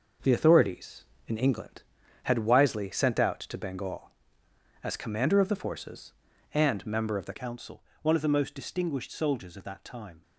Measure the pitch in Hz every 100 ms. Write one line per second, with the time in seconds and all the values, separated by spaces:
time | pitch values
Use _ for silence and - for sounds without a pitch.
0 | _ _ 139 120 160 165 101 90 - -
1 | _ - - 110 131 104 95 - _ _
2 | _ _ - 120 107 127 143 107 98 -
3 | 131 120 107 87 - 95 95 92 95 87
4 | - _ _ _ _ _ _ _ 123 -
5 | 110 107 139 196 190 202 104 82 - -
6 | - _ _ _ _ 147 151 104 107 110
7 | 110 101 95 - 123 120 - 92 _ _
8 | 156 160 147 143 139 143 - 180 180 139
9 | - - 151 127 92 90 98 98 - 123
10 | 104 82 _